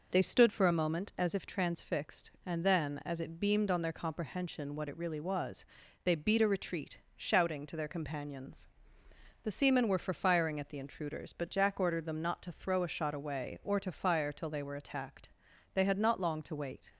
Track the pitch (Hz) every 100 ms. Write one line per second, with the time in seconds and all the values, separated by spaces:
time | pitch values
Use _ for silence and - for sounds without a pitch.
0 | _ 185 185 - 233 - 190 170 156 165
1 | 202 - 180 190 - - 175 170 - 156
2 | 156 - - - - 170 180 180 147 143
3 | - 165 165 165 202 208 208 175 165 -
4 | 165 156 160 180 180 - 143 147 147 151
5 | 170 151 165 190 127 - - - - _
6 | - 160 180 220 214 196 - 165 - -
7 | _ - - 202 170 147 147 156 151 175
8 | 143 147 147 139 135 - - _ - -
9 | - - - - 220 - 269 262 226 185
10 | - 170 190 175 160 151 143 143 139 -
11 | 147 143 160 - 170 196 196 196 180 165
12 | 160 156 170 - - - - 185 170 -
13 | 151 147 147 139 127 - - 202 190 -
14 | 190 165 147 139 156 147 143 143 - 143
15 | 131 - - _ _ - _ - 190 196
16 | 220 - 180 156 - 147 139 - -